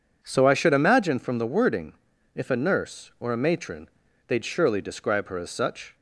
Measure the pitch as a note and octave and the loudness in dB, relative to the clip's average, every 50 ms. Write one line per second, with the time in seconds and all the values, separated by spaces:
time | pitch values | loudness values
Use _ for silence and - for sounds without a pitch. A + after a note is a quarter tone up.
0 | _ _ _ _ _ - - C3+ C3 C3+ C#3 - - - C#3 C#3 D3 F#3 A#3+ C4 | _ _ _ _ _ -2 2 4 6 6 6 4 4 2 4 4 4 4 4 4
1 | G3+ F3 C3+ A#2 - - B2 A#2 A2+ A2+ C#3+ G#3 B3+ G#3 B2 F#2 D#2 D2+ _ _ | 4 0 -4 -2 -2 -4 -4 -2 -4 -2 0 0 0 0 0 -2 -6 -10 _ _
2 | _ _ _ _ _ _ _ - C3 - C3+ A#2+ C3+ F#3 F#3+ A2+ E2+ - - - | _ _ _ _ _ _ _ -10 -4 -2 -2 0 0 0 0 0 -2 -6 -12 -18
3 | - - _ _ A#2+ A#2+ A#2+ A#2 C3 D#3+ F3 E3 - - F2 D#2 D#2+ _ _ _ | -20 -20 _ _ -6 -4 -2 0 0 0 0 -2 -4 -12 -12 -14 -14 _ _ _
4 | _ _ _ _ _ - B2+ A#2 - - - - E3+ C3 G#2+ G2 E2+ F#2 - - | _ _ _ _ _ -4 -4 -4 -4 -4 0 2 2 2 2 0 -4 -6 -12 -6
5 | - A#2+ G#2 G2+ F#2+ - F#2+ F2 F2 - - - A#2+ - - - - - _ _ | -2 0 0 0 -2 -4 -8 -8 -8 -8 -6 -4 -4 -4 -4 -10 -20 -20 _ _